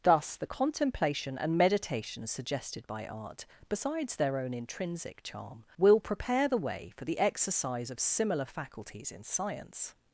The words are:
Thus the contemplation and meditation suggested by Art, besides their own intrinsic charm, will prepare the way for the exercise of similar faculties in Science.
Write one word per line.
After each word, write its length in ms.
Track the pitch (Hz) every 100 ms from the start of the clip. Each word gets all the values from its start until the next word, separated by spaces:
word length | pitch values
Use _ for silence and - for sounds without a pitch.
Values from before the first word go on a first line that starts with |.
Thus 320 | 180 160 -
the 120 | - -
contemplation 920 | - 277 - 277 - 151 147 139 131
and 200 | 160 165
meditation 680 | 185 202 - 127 - - 113
suggested 600 | - 123 139 - 117 113
by 200 | 107 104
Art, 380 | 110 107 - - - -
besides 480 | 208 277 320 277 -
their 220 | 139 135
own 160 | 131
intrinsic 680 | 123 117 - 175 170 - -
charm, 420 | - 107 107 113 - -
will 220 | 196 214
prepare 480 | - 208 - 254 277
the 80 | 240
way 360 | 135 95 90 -
for 80 |
the 160 | 131 -
exercise 720 | 208 - - - 135 123 117
of 100 | 127
similar 460 | - - 220 160 135
faculties 680 | - 135 - 104 104 -
in 120 | 98
Science. 680 | 101 - 196 165 - - - - _